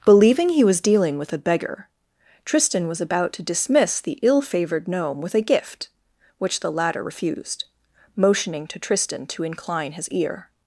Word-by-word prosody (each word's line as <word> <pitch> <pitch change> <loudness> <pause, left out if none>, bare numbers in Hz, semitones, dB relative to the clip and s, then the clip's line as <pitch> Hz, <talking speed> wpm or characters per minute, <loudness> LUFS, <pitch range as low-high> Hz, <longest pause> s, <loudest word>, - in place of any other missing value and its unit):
Believing 220 +12 +7
he 305 -7 +5
was 190 -5 +4
dealing 185 -9 +3
with 145 - -8
a 160 - -3
beggar, 170 +3 -3 0.6
Tristan 295 - +2
was 165 +1 -5
about 175 0 -1
to 190 - -10
dismiss 260 - +2
the 320 -3 -6
ill 270 +4 +5
favored 170 - -3
gnome 160 -6 -4
with 175 +6 -6
a 220 - +4
gift, 220 - -1 0.5
which 190 -1 -1
the - - -4
latter 165 +1 -2
refused, - - -6 0.5
motioning 190 -6 +1
to - - -10
Tristan 205 -9 -2
to 165 - -7
incline 160 -2 -6
his 160 -2 -6
ear. - - -4
180 Hz, 170 wpm, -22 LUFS, 165-215 Hz, 0.6 s, Believing